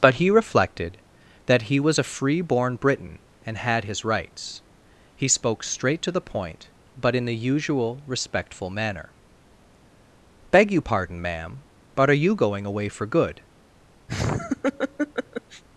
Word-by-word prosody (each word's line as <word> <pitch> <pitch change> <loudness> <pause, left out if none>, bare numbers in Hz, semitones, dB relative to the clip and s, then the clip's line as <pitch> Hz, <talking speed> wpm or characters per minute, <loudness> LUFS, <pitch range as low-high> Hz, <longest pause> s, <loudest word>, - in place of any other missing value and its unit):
But 130 -2 +9
he 175 +9 +3
reflected 205 - +2 0.4
that 125 -3 +5
he 140 +5 +1
was 155 0 +3
a 145 - +3
free 140 +6 -1
born 125 -6 0
Briton 140 +2 -1 0.2
and 110 -1 -8
had 115 +2 0
his 100 0 -6
rights. 110 -2 -4 0.5
He 135 - -1
spoke 120 -4 +3
straight 145 +6 -1
to 180 - -1
the 180 - 0
point 95 - -9 0.3
but 125 0 +2
in 125 - -1
the 120 -1 -2
usual 130 0 -1
respectful 115 -6 -4
manner. 105 -5 -5 1.4
"Beg 200 +3 +9
you 165 -5 +3
pardon, 95 -8 -3
ma'am 90 - -7 0.3
but 135 +1 +5
are 145 0 +6
you 195 +6 +3
going 100 - 0
away 105 +1 -4
for 105 +1 -6
good?" 165 +10 0
125 Hz, 140 wpm, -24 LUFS, 105-145 Hz, 1.4 s, But